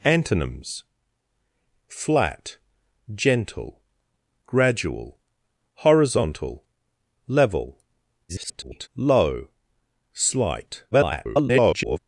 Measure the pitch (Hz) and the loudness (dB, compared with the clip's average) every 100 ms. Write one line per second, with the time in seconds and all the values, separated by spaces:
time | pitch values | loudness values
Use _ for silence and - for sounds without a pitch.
0 | - 165 - 92 65 64 - - _ _ | 2 0 0 -2 -2 -8 -14 -16 _ _
1 | _ _ _ _ _ _ _ _ _ - | _ _ _ _ _ _ _ _ _ -10
2 | - 151 85 - - - _ _ _ _ | 0 0 0 -4 -18 -20 _ _ _ _
3 | - 104 135 123 101 - 57 _ _ _ | -14 -2 0 0 -2 -10 -12 _ _ _
4 | _ _ _ _ _ 123 127 120 82 58 | _ _ _ _ _ 2 2 2 -4 -6
5 | 58 _ _ _ _ _ _ _ 156 156 | -12 _ _ _ _ _ _ _ 4 6
6 | 143 120 78 76 62 64 _ _ _ _ | 4 2 -2 -4 -8 -10 _ _ _ _
7 | _ _ - 135 131 80 60 - _ _ | _ _ -2 2 2 0 -6 -14 _ _
8 | _ _ _ 87 - - 64 65 - - | _ _ _ -12 -12 -16 -18 -16 -16 -4
9 | 135 127 78 62 - _ _ _ _ _ | 2 4 4 -2 -12 _ _ _ _ _
10 | _ - - 131 101 58 - - _ 104 | _ -4 -2 0 -2 -4 -10 -20 _ 0
11 | 87 71 - - 139 127 110 76 - - | 2 -4 -4 -2 2 4 4 2 -4 -4